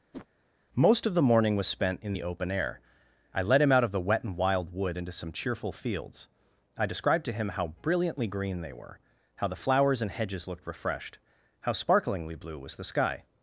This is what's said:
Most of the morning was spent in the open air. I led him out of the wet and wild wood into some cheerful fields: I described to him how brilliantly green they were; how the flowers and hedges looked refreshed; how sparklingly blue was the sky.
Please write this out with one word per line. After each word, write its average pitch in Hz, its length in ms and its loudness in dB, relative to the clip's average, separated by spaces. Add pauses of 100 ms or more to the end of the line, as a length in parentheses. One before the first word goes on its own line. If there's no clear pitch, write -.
(760)
Most 190 300 4
of 185 100 0
the 170 60 6
morning 113 360 6
was 98 100 0
spent 95 340 0
in 104 120 -4
the 98 100 -2
open 90 300 -4
air. 80 280 -2 (540)
I 95 80 -2
led 123 220 4
him 139 100 6
out 127 100 6
of 107 80 0
the 98 100 0
wet 101 220 2
and 92 140 -4
wild 92 340 2
wood 90 280 -2
into 90 120 -6
some 82 220 -6
cheerful 110 400 -4
fields: 85 560 -6 (480)
I 110 80 2
described 147 400 0
to 117 80 -4
him 107 160 -2
how 98 200 -2 (120)
brilliantly 165 460 0
green 95 340 -2
they 73 120 -8
were; 57 260 -14 (380)
how 104 100 -2
the 90 160 -6
flowers 135 400 2
and 101 80 -2
hedges 98 360 -4
looked 90 200 -8
refreshed; 82 500 -6 (440)
how 117 120 -2
sparklingly 98 640 0
blue 78 240 -10
was 69 160 -12
the 95 100 -8
sky. 92 380 -2 (200)